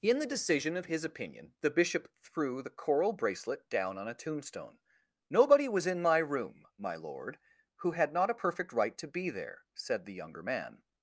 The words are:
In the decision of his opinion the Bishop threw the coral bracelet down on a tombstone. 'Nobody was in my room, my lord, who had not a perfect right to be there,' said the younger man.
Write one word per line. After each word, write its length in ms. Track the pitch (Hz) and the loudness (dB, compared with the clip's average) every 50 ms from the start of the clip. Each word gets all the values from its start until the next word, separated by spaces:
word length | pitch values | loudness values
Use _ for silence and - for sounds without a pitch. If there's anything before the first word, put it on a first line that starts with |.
In 160 | - 214 247 | 4 2 2
the 80 | 285 311 | 2 0
decision 500 | 247 285 233 - - 165 143 139 156 170 | -2 -4 -4 2 2 2 2 2 -2 -2
of 120 | 185 175 | -4 -4
his 160 | - 165 156 156 | -4 -4 -4 -4
opinion 500 | 156 - - 113 80 65 - - - _ _ | -6 -8 -8 -10 -10 -10 -16 -18 -20 _ _
the 80 | - 147 | -2 2
Bishop 380 | 131 170 175 - - 170 - - _ _ | 4 4 4 4 2 -2 -4 -4 _ _
threw 440 | - - _ 170 147 131 123 131 127 | -20 -10 _ -2 -2 -2 -2 -6 -8
the 80 | 127 | -10
coral 420 | _ - - - 143 143 180 214 214 | _ -6 0 2 4 4 4 2 0
bracelet 560 | - 120 104 92 - - 113 135 - _ _ | 0 0 0 0 -2 -4 -6 -6 -6 _ _
down 300 | - 101 95 95 95 95 | -2 -2 0 -2 -4 -6
on 80 | 101 | -8
a 80 | 113 120 | -8 -10
tombstone. 640 | - - 160 156 147 139 - - 92 78 - - _ _ _ _ _ _ _ _ _ _ _ | -8 -6 -6 -6 -6 -6 -8 -10 -10 -12 -12 -16 _ _ _ _ _ _ _ _ _ _ _
'Nobody 400 | 143 208 269 285 285 285 285 262 | 4 4 8 8 8 6 6 2
was 160 | 208 185 151 | 0 0 0
in 160 | 180 185 175 | 0 0 2
my 160 | 175 170 160 | 4 4 6
room, 460 | 160 160 143 143 131 107 92 - - - _ _ | 4 4 2 0 -2 -2 -4 -10 -16 -20 _ _
my 180 | - 101 92 82 | -8 -6 -6 -6
lord, 420 | 80 82 76 69 65 - 107 151 _ _ _ _ _ _ _ _ | -6 -8 -10 -10 -8 -10 -10 -12 _ _ _ _ _ _ _ _
who 140 | _ - 175 | _ -4 -2
had 200 | 160 170 160 143 | 2 2 0 2
not 200 | 151 175 185 - | 4 0 0 0
a 40 | 175 | 0
perfect 380 | - - 180 165 - 175 - | 0 -2 -2 -2 -2 -8 -2
right 260 | 123 117 104 110 110 | 0 0 0 0 0
to 100 | - - 147 | -8 -12 -8
be 200 | - 180 185 175 | -6 -6 -4 -4
there,' 360 | 117 95 78 - - - _ _ _ | -6 -6 -8 -8 -12 -16 _ _ _
said 320 | - - - 123 104 87 | -14 -4 -4 -4 -4 -4
the 80 | 101 95 | -10 -10
younger 280 | 90 80 80 78 78 | -10 -12 -12 -12 -10
man. 420 | 85 110 131 107 71 58 55 - _ _ _ _ | -6 -4 -4 -4 -6 -8 -14 -18 _ _ _ _